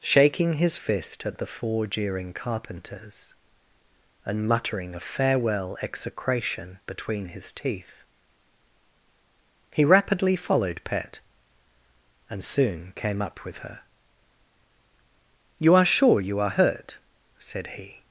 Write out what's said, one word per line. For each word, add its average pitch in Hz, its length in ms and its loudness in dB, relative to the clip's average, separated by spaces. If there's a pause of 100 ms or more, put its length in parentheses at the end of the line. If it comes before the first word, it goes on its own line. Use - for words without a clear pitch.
Shaking 151 500 6
his 165 240 2
fist - 500 -4
at 98 100 -6
the 107 80 -4
four 110 400 -2
jeering 95 480 -4
carpenters, 104 1000 -10 (880)
and 107 220 -2
muttering 95 480 -2
a 87 40 -8
farewell 113 840 0
execration 107 1040 -6
between 101 400 -6
his 90 240 -10
teeth, - 460 -6 (1700)
he 151 140 4
rapidly 190 500 4
followed 104 480 0
Pet, - 360 -6 (1120)
and 98 120 -6
soon 92 520 0
came 104 260 -2
up - 240 -6
with 90 140 -10
her. - 220 -14 (1800)
"You 160 160 8
are 185 100 8
sure 175 340 6
you 101 200 -2
are 101 100 2
hurt?" - 480 0 (400)
said - 300 -10
he. - 320 -14 (120)